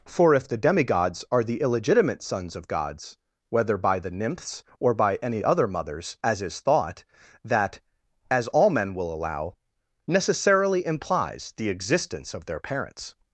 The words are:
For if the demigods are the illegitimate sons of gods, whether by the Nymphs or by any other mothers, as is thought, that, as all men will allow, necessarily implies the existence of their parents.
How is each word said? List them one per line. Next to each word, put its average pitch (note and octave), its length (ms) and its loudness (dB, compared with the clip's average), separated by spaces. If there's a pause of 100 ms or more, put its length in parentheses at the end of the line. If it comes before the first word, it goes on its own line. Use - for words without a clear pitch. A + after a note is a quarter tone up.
For E3+ 260 6
if C3 140 2
the A#2+ 100 -4
demigods A2 720 2
are B2 120 2
the A2+ 180 -4
illegitimate C3 600 2
sons F#2 320 -6
of F2 120 -12
gods, D2+ 520 -6 (300)
whether A2 280 2
by F#2+ 220 2
the F#2 100 -8
Nymphs A2 540 -6 (160)
or B2 160 4
by G#2 220 2
any A2+ 260 -4
other D3+ 240 2
mothers, E2 560 -6
as A2 180 0
is F2+ 180 -8
thought, B2+ 460 0 (400)
that, A2 360 0 (500)
as B2 160 0
all D3+ 240 4
men G2+ 240 -2
will F2 180 -4
allow, D#2+ 440 -6 (500)
necessarily F#3+ 760 2
implies D3+ 720 -4
the A2 140 -4
existence F#2 640 -2
of F2+ 120 -12
their E2 160 -8
parents. - 540 -8 (200)